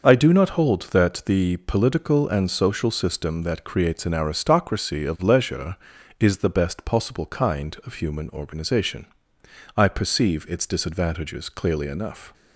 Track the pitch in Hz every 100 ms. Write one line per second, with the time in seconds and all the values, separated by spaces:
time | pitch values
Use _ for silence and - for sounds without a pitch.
0 | 139 131 147 185 185 - 151 95 - 95
1 | 87 - - 98 90 90 - 98 123 160
2 | - 147 143 101 92 - 95 101 113 -
3 | 90 - 80 82 85 80 - 98 85 82
4 | 90 82 78 76 - 165 - 107 - 76
5 | 73 80 92 127 - - 71 - - -
6 | - _ 107 95 98 92 85 - - -
7 | - - 78 - 120 73 76 - - -
8 | 80 76 78 - 73 80 80 120 95 -
9 | - _ _ _ - - - - 98 -
10 | 95 - 113 78 - 85 - 87 87 80
11 | 85 80 76 73 - - 92 78 71 73
12 | 104 - - _ _